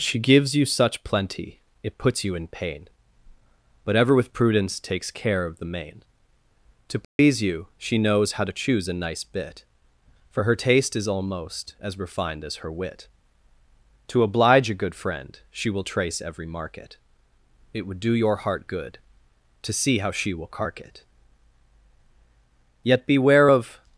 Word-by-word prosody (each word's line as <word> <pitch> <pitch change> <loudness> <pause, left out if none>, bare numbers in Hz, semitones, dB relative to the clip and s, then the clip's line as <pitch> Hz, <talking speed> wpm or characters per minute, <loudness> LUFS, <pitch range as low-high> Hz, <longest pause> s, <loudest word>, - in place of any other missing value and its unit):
She 125 - +1
gives 135 +4 +6
you 145 -1 +4
such 130 -3 +2
plenty, 100 -4 -4 0.2
it - - -8
puts - - +1
you 100 -2 -3
in 85 -2 -8
pain; - - -9 1.0
But 105 - 0
ever 120 +4 +6
with 125 -1 +2
prudence 105 -4 +2
takes 90 -2 -5
care 100 -7 -1
of 85 0 -10
the 85 0 -9
main. 85 -4 -10 0.9
To - - -4
please 145 -6 +3
you, 90 -2 -3
she 115 - -1
knows 105 -1 +3
how 105 - -2
to 95 0 -6
choose 110 -9 0
a - - -3
nice 85 -2 -5
bit; - - -10 0.7
For - - -2
her 120 +1 +4
taste 130 +2 +3
is 110 -2 -3
almost 95 -4 -6
as 100 -1 -9
refined 85 -4 -6
as 75 - -9
her 80 - -8
wit. 90 +3 -10 1.0
To 125 - +3
oblige 115 +3 +6
a 95 - -7
good - - -4
friend, - - -8
she 115 - -3
will 100 -2 -4
trace - - -3
every 80 - -11
market, 80 -1 -12 0.7
It - - -7
would 95 -1 -10
do 115 +4 0
your 110 -3 +2
heart - - -4
good, - - -9 0.6
to 110 - -5
see 125 +2 +2
how 100 0 -3
she 100 +1 -2
will 80 -1 -12
cark - - -5
it. - - -21 1.8
Yet 125 +1 +3
beware 140 0 +7
of 130 -4 +3
105 Hz, 165 wpm, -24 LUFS, 90-125 Hz, 1.8 s, beware